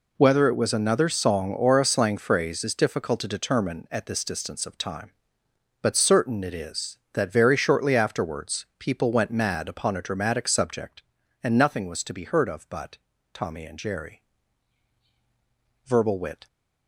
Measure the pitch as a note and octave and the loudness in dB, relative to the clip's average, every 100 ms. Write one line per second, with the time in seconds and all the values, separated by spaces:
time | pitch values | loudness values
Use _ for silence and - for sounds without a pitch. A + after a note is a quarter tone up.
0 | _ _ C3+ C#3 C#3+ A#2+ A2+ A2+ G#2+ A2+ | _ _ 6 6 4 2 0 0 0 2
1 | E3 - B2+ G2+ F#2+ G2+ B2 C3+ C3+ - | 0 2 2 2 -2 0 2 4 2 2
2 | A2 G2+ - G2 E2 E2 A2 - C#3+ C#3+ | 0 0 0 0 0 -6 -8 0 0 0
3 | - A#2 G2+ G2+ - A#2+ F#2 E2 - A#2 | -4 -4 -4 -8 -2 0 0 -6 -8 -10
4 | - - - - - D2 - _ G2+ D2+ | -6 -8 -6 -8 -10 -10 -12 _ -10 -10
5 | - _ _ _ _ _ _ _ A2 - | -14 _ _ _ _ _ _ _ -2 0
6 | - G3 - G#2+ F#2 E2+ D2 - - - | 4 4 4 -6 -6 -8 -10 -10 -12 -14
7 | _ - G2 A#2 A#2 C3+ - C#3 C#3+ B2+ | _ -4 2 4 6 4 2 2 4 2
8 | G#2+ - F2 D2 D2+ - - _ - B2+ | 2 -2 -4 -6 -8 -10 -10 _ -6 0
9 | B2 A#2 G2+ A2+ G#2+ E2 D#2+ - A2 F#2+ | 2 2 0 0 0 -2 -6 -4 -4 -4
10 | - F#2+ G#2+ A#2+ - - F2 - - - | -6 -2 0 0 -2 -2 -2 -6 -14 -16
11 | _ _ _ _ B2 A#2 D3 C3 F#2 E2+ | _ _ _ _ 0 4 4 2 -8 -8
12 | - F#2+ E2+ E3+ A2 D#2 - E2 C#2+ - | -8 -10 -2 0 0 -6 -10 -12 -12 -18
13 | _ _ _ - F2+ D#2+ D#2+ D#2+ A2 F2+ | _ _ _ -10 -8 -8 -14 -10 -6 -6
14 | D#2 - _ _ _ _ _ _ _ _ | -10 -18 _ _ _ _ _ _ _ _
15 | _ _ _ _ _ _ _ _ - A#2+ | _ _ _ _ _ _ _ _ 2 2
16 | G#2+ F#2+ E2 - - _ _ _ | 2 -2 -6 -10 -20 _ _ _